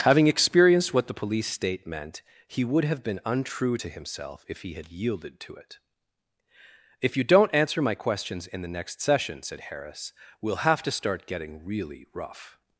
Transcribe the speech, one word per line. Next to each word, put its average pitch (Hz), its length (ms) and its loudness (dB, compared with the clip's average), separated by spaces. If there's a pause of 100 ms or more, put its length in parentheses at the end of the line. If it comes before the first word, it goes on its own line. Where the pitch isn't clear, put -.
Having 143 240 6
experienced 175 680 6
what 123 100 4
the - 80 -10
police 107 380 -4
state 92 360 -4
meant, 78 380 -10 (240)
he - 160 -4
would 143 220 2
have 147 180 -2
been 101 220 -4
untrue 123 520 0
to 95 120 -8
himself 71 580 -12
if - 140 -10
he 87 140 -10
had 80 160 -12
yielded 87 480 -6
to - 160 -16
it. - 240 -20 (1200)
"If 127 160 0
you 131 60 0
don't 185 300 6
answer 151 280 2
my 117 140 2
questions 98 500 -4
in 92 160 -10
the 90 60 -8
next 87 340 -8
session," 107 400 0
said 76 200 -12
Harris, 76 520 -12 (260)
"we'll 104 180 -2
have 156 260 2
to 139 80 -2
start 98 340 -4
getting 78 400 -8
really 87 480 -6
rough." - 460 -12 (220)